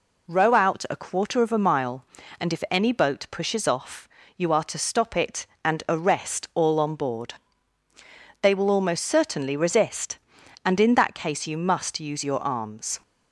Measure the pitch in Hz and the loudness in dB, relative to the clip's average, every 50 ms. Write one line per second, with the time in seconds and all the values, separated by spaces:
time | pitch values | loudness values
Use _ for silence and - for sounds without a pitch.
0 | _ _ _ _ _ - 165 185 196 233 240 220 190 190 - - - - - - | _ _ _ _ _ -2 2 4 6 6 6 6 4 4 0 -2 -6 -8 -8 -10
1 | - - - 185 208 - - 254 233 214 226 214 202 185 156 135 131 123 123 131 | -10 -4 -2 -2 -2 0 0 0 0 2 0 2 2 2 2 2 0 -2 -6 -10
2 | _ _ - - - - - _ - 170 165 - - - 185 185 208 240 247 - | _ _ -20 -20 -20 -20 -10 _ -4 -4 -4 -4 -4 -2 0 2 2 0 4 4
3 | 156 139 135 - - _ - - 165 - - 220 - 151 123 131 - - - - | 2 2 2 -4 -10 _ -10 -8 -6 -4 -4 -2 0 0 0 0 -4 -14 -18 -18
4 | - _ _ - - - _ - 180 160 156 156 156 - - 156 - - - 240 | -18 _ _ -20 -20 -20 _ -4 0 2 2 0 0 -2 -8 -6 -6 -2 0 0
5 | 226 - - 175 - - - - - _ _ _ - 160 156 156 - - 165 160 | 0 0 0 -2 -2 -2 -4 -14 -14 _ _ _ -2 -2 -2 0 -2 -2 -2 0
6 | 170 196 175 - - - - - - - _ 175 165 156 156 156 151 151 156 143 | 2 2 0 0 -2 -8 -8 -8 -10 -4 _ 2 2 4 4 2 0 0 -2 -4
7 | 147 131 117 113 117 - - - _ _ _ _ _ _ _ _ _ _ _ - | -4 -6 -4 -6 -10 -12 -16 -20 _ _ _ _ _ _ _ _ _ _ _ -20
8 | - - - - - - - _ - 196 196 190 196 202 202 196 190 180 170 - | -20 -20 -20 -20 -20 -20 -8 _ 2 2 4 4 2 2 2 2 2 0 -2 -2
9 | - - - 302 208 - - 160 139 135 143 143 165 170 - 226 185 - - - | -2 2 2 2 2 2 -4 -6 -4 -4 -2 0 0 2 4 2 2 2 -2 -10
10 | - _ - _ _ _ _ - - - - - _ 185 185 190 214 233 240 254 | -10 _ -12 _ _ _ _ -20 -20 -20 -20 -6 _ 0 2 4 4 4 6 4
11 | 226 - - - - 170 147 - - 160 156 160 170 185 175 151 - - - - | 2 2 -2 -6 -6 -4 -4 -4 -6 -6 -6 -2 0 0 0 0 -2 -8 -8 -8
12 | 156 147 147 143 - 143 139 127 - 143 131 117 110 107 107 113 - - - - | -6 -6 -6 -4 -2 -2 -2 -2 -2 -2 -4 -4 -6 -8 -10 -12 -10 -10 -10 -10
13 | _ _ _ _ _ _ | _ _ _ _ _ _